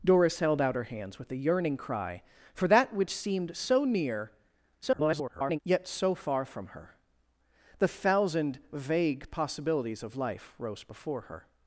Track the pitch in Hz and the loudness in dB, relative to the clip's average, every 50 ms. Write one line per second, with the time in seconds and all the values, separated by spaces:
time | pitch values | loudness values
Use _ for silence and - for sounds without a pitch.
0 | - 185 185 180 175 165 - - 170 151 151 143 139 131 120 123 113 - 123 107 | 6 6 6 6 6 4 2 2 2 2 4 4 2 0 0 -2 -6 -6 -8 -8
1 | 101 95 95 - 123 _ 131 131 135 156 175 185 175 156 139 127 - - 123 107 | -8 -10 -10 -14 -10 _ -8 -2 2 2 2 2 2 0 -2 -2 -4 -4 -4 -2
2 | 95 90 90 - - _ _ - - - _ - 185 165 202 233 262 - - 196 | -2 -4 -6 -10 -14 _ _ -20 -20 -20 _ -2 4 6 6 6 6 4 0 -2
3 | 190 - - - - 208 196 190 180 160 - - - - 254 262 294 262 233 190 | -2 -2 -2 -6 -4 -2 -2 -2 -2 -4 -6 -10 0 2 4 4 4 2 2 2
4 | 156 131 113 107 107 - _ _ _ _ _ _ _ _ _ _ - - 262 - | 0 0 -2 -4 -6 -10 _ _ _ _ _ _ _ _ _ _ -2 -2 0 2
5 | 302 311 320 - - - - - 277 - - 147 _ 170 180 175 180 - - - | 2 2 2 0 -2 -6 -4 -4 -2 -2 -2 -2 _ 0 0 0 0 -6 -6 -2
6 | 196 190 185 - - 151 139 131 135 - - 117 95 - - 151 - - _ _ | 0 0 0 -2 -2 -2 -2 -2 -2 -4 -10 -12 -12 -12 -14 -18 -18 -20 _ _
7 | _ _ _ _ _ _ _ _ _ _ _ _ _ _ - - 202 180 - - | _ _ _ _ _ _ _ _ _ _ _ _ _ _ -2 0 0 0 0 0
8 | - 196 190 202 208 180 156 165 151 143 127 131 - _ - 147 135 131 160 170 | 2 4 4 4 2 2 0 0 0 -2 -4 -6 -14 _ -12 -10 -4 -2 0 2
9 | 175 156 135 135 - - - 170 156 143 - - 143 156 160 147 120 113 110 104 | 2 0 0 -2 -8 -12 -6 -4 -4 -4 -4 -6 -2 -2 0 0 -2 -4 -6 -8
10 | 117 107 120 135 131 117 98 - - - _ - 120 110 104 - - - 110 - | -10 -10 -6 -4 -4 -4 -4 -8 -12 -20 _ -10 -8 -8 -8 -10 -12 -18 -18 -12
11 | - 160 143 120 - - 82 80 - _ _ _ _ | -8 -8 -8 -8 -8 -12 -16 -16 -16 _ _ _ _